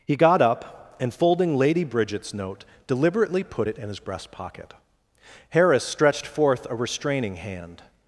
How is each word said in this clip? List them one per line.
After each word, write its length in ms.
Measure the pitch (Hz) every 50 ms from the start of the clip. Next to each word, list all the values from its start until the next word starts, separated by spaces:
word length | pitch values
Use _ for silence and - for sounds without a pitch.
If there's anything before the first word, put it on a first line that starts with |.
| _
He 100 | - 147
got 260 | 127 165 160 180 175
up, 540 | 131 117 123 - - - - - - - - -
and 140 | 131 120 -
folding 440 | - 170 175 175 170 185 170 147
Lady 260 | 127 131 143 165 170 175
Bridget's 500 | 131 110 117 110 98 104 101 - - -
note, 320 | 101 98 95 95 - - _ - _ _
deliberately 560 | - 131 123 147 175 175 226 220 160 175 185 185
put 260 | - - - 107
it 120 | 107 107 -
in 100 | 117 104
his 100 | 101 -
breast 320 | - - 95 90 - -
pocket. 420 | - - 92 87 - - 85 - - _ _ _ _ _ _ _ _ _ _ - - - - _
Harris 340 | - 160 180 180 143 120 -
stretched 420 | - - - 151 147 143 - -
forth 400 | - - 151 151 139 131 127 - -
a 60 | 123
restraining 640 | 113 123 113 - - - 147 139 135 120 101 95
hand. 460 | 85 85 107 95 87 85 87 87 - - _ _ _ _